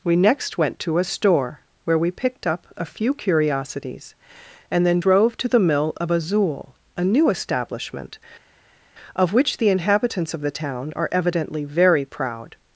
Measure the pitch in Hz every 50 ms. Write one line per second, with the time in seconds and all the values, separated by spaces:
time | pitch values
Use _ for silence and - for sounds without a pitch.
0 | _ 175 170 175 180 208 285 - - - - - 160 131 - _ - 165 156 170
1 | 185 - - - - 202 180 147 131 123 156 - _ _ _ _ _ - 165 160
2 | 165 175 180 - - 254 247 _ - 175 160 170 _ _ - - 165 - - -
3 | 214 247 285 - - 190 170 156 156 151 139 135 143 - - 147 - 131 139 147
4 | - - - _ _ _ - - - - - - _ _ 180 175 175 175 175 175
5 | 175 190 185 196 214 233 - - - 240 - 226 196 165 147 143 151 156 - -
6 | 170 156 170 170 160 165 196 214 208 170 139 139 - - _ _ _ _ _ 175
7 | 175 185 214 277 330 277 190 - - - 156 127 120 _ - 117 - - - 69
8 | 64 - - - - - - - _ _ _ _ _ _ _ _ _ _ _ -
9 | - - - - 185 165 190 240 285 - - - 233 208 190 185 160 208 202 208
10 | 247 240 - 190 165 - - 147 147 147 143 - 156 143 131 123 131 156 - -
11 | 165 - - 185 165 175 160 170 156 - 156 156 147 143 143 165 180 185 170 147
12 | 135 - - - 139 123 117 113 117 - - _ _ _ _